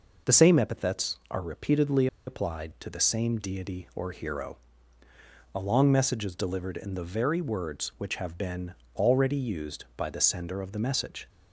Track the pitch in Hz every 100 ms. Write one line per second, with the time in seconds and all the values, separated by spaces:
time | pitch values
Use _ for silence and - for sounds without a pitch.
0 | _ - - - 165 165 107 113 92 95
1 | - - _ - 87 76 - 147 143 139
2 | 131 _ - - 95 80 80 - - -
3 | - 113 117 113 98 95 92 92 - -
4 | 92 - 78 73 67 - - _ _ _
5 | - - - - - 98 95 120 139 135
6 | 131 113 101 87 92 92 92 87 101 90
7 | 85 104 131 170 151 104 82 73 - -
8 | 101 - 90 85 92 90 90 - - -
9 | 107 131 135 143 123 85 76 - - -
10 | 80 85 - 90 87 95 95 104 123 139
11 | - - - _ _